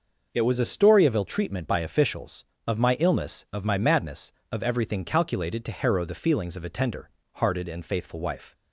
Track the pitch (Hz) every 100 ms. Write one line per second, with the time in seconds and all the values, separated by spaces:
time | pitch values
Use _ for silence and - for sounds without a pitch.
0 | _ _ _ 120 117 123 120 - 202 214
1 | 151 107 98 - 208 92 80 87 82 -
2 | 143 76 62 - - _ - 110 123 127
3 | 175 135 73 - - 101 101 98 120 160
4 | 82 69 - _ _ 113 107 120 110 98
5 | 87 160 175 104 85 113 117 101 131 95
6 | 85 87 165 135 87 87 82 - 131 67
7 | - _ _ - 107 90 87 85 - 92
8 | - 82 82 71 - _ _